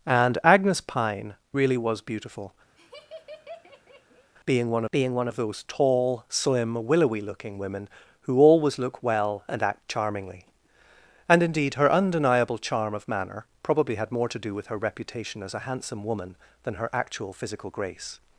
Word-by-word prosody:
And 125 -1 +4
Agnes 195 +1 +7
Pine 105 -4 -4 0.2
really 135 -2 +3
was 115 -4 -2
beautiful, 105 -3 -10 1.9
being 125 -7 +1
one 115 -1 0
being 130 -3 +1
one 125 -1 -1
of 120 - -6
those 110 -5 -5
tall, 125 -3 +2
slim 115 -4 0
willowy 135 -9 +3
looking 105 0 -11
women 100 +1 -8 0.3
who 130 0 -1
always 150 -2 +8
look 125 0 -5
well 105 -3 0
and - - -5
act - - -2
charmingly. 100 -4 -5 0.8
And, 170 0 +8
indeed, 155 -6 0
her 145 +1 +5
undeniable 130 - +3
charm 110 0 -3
of 105 +3 -9
manner 105 0 -5 0.2
probably 150 -6 +1
had 110 +3 -6
more 120 0 -1
to - - -7
do 105 -3 -7
with 105 - -8
her 110 - -6
reputation 110 0 -7
as 95 - -10
a - - -5
handsome 130 -5 -8
woman 95 -5 -6 0.3
than - - -5
her - - -5
actual - - -4
physical - - -9
grace. - - -8
115 Hz, 155 wpm, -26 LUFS, 105-130 Hz, 1.9 s, always